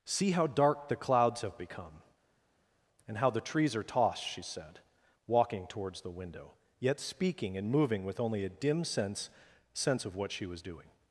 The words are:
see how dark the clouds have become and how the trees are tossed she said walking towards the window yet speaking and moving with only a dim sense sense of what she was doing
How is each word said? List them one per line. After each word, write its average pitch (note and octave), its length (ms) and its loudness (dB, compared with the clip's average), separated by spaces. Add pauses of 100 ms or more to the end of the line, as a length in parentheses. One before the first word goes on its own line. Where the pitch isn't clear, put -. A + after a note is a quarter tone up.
see - 260 0
how E3+ 160 4
dark C#3+ 400 4
the A#2+ 80 0
clouds A#2+ 460 4
have G2 160 -6
become E2 440 -12 (1040)
and G#2+ 120 -8
how C3 120 6
the A2 100 0
trees D3+ 360 0
are G#2 80 0
tossed A2 400 2
she - 180 -8
said E2 380 -12 (460)
walking A2+ 400 2
towards F#2+ 340 -8
the F#2 100 -10
window E2+ 440 -12 (260)
yet C3 200 2
speaking A2+ 560 -2
and G2+ 140 -2
moving A#2+ 340 2
with G2 160 -4
only A2 240 0
a F#2+ 60 -4
dim D3 340 0
sense G2+ 460 -4 (460)
sense C3 280 0
of F#2 100 -8
what G2 160 -2
she - 160 -6
was F2 160 -10
doing E2 320 -14 (180)